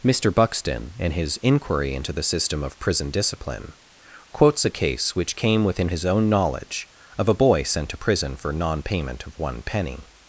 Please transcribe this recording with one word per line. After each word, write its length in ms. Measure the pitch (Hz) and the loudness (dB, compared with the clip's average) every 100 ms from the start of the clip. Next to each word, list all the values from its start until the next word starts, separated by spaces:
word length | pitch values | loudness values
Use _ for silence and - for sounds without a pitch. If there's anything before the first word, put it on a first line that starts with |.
Mister 280 | 127 127 107 | 4 4 4
Buxton, 640 | - 113 - - 60 60 90 | 4 2 2 -4 -6 -8 -4
in 140 | 87 | -2
his 260 | 80 78 - | 0 -2 0
'Inquiry 560 | 123 143 - 76 69 | 2 2 2 -2 0
into 180 | 65 65 | -4 -6
the 120 | 76 | -4
System 400 | - 85 - 76 | -2 0 0 -2
of 160 | 69 - | -4 -4
Prison 320 | - 82 71 | 0 0 0
Discipline,' 640 | 98 101 - - 57 55 - - - - - - | 0 0 -2 -10 -10 -12 -18 -20 -20 -20 -20 -18
quotes 340 | - 147 147 | 4 6 6
a 60 | 104 | 0
case 440 | - 76 64 - | 0 -2 0 -2
which 200 | 92 85 | -2 -4
came 280 | - 113 110 | 0 2 2
within 260 | 101 90 87 | 2 0 -2
his 160 | 85 | 0
own 220 | 90 98 110 | 2 2 4
knowledge 640 | 104 85 64 - - - - - - | 4 2 -2 -8 -12 -12 -20 -12 -2
of 100 | 101 | 2
a 60 | |
boy 260 | - 135 85 | 4 4 4
sent 280 | 69 82 76 | 2 -2 -2
to 80 | - | -4
prison 400 | - 95 69 67 | 0 0 -2 -6
for 160 | 76 | -6
non 300 | 76 82 78 | -2 -2 -2
payment 440 | - 95 67 62 - | -2 -4 -4 -8 -14
of 120 | - | -6
one 240 | 76 60 | -6 -6
penny. 440 | - 107 78 64 - - | -6 -4 -4 -8 -16 -20